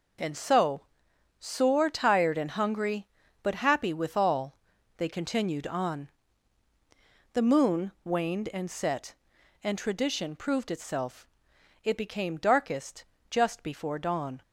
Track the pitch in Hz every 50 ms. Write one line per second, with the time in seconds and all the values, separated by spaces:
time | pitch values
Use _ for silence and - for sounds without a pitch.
0 | _ _ _ - 165 156 151 - - - 277 247 180 147 139 - _ _ _ _
1 | _ _ _ _ _ _ _ _ - - - - 262 262 269 294 311 311 - -
2 | - 233 208 190 170 160 156 156 147 151 - 208 214 214 214 208 214 208 208 208
3 | 196 _ _ _ _ _ _ _ _ 202 196 190 233 277 294 294 - 185 156 160
4 | 165 156 - 208 196 185 151 131 131 143 _ _ _ _ _ _ _ _ _ -
5 | 170 165 - 180 170 - - 233 214 185 156 143 143 - 165 180 185 175 156 143
6 | 143 - _ _ _ _ _ _ _ _ _ _ _ _ _ _ _ _ _ _
7 | _ _ _ _ _ _ _ 247 226 233 269 302 285 208 170 165 180 196 _ _
8 | _ 175 175 170 170 165 180 202 214 - - 190 180 180 - - - 165 139 120
9 | - - - _ _ _ _ _ _ _ _ _ - 208 208 196 - 220 196 185
10 | 254 285 - - 180 156 156 - - 285 277 262 240 - 170 - - - 156 139
11 | 127 127 - - - _ _ _ _ _ _ _ _ _ _ _ _ 220 220 220
12 | 214 - - 208 196 175 165 151 - 202 247 277 - - 151 135 - - - -
13 | - _ _ _ _ _ - 233 233 226 - _ - 160 143 - - 151 147 151
14 | 147 175 175 165 147 135 131 135 _ _